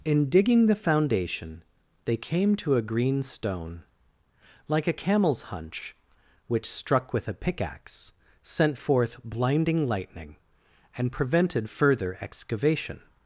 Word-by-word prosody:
In 150 -2 +2
digging 230 - +6
the 215 -1 +5
foundation 145 - 0 0.4
they 115 - 0
came 185 - +1
to 150 -9 +1
a 120 - +3
green 120 +5 0
stone, 90 -10 -6 0.8
like 155 +1 0
a 170 - +3
camels 185 - +1
hunch, 80 0 -10 0.5
which, - - -1
struck - - 0
with - - -2
a - - -5
pickaxe, - - -6 0.3
sent 150 -5 +1
forth 120 -3 0
blinding 145 +7 +1
lightning, 85 -8 -6 0.6
and 125 0 -1
prevented 135 -3 +1
further 110 -8 +2
excavation. 145 +7 -2
135 Hz, 120 wpm, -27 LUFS, 110-160 Hz, 0.8 s, digging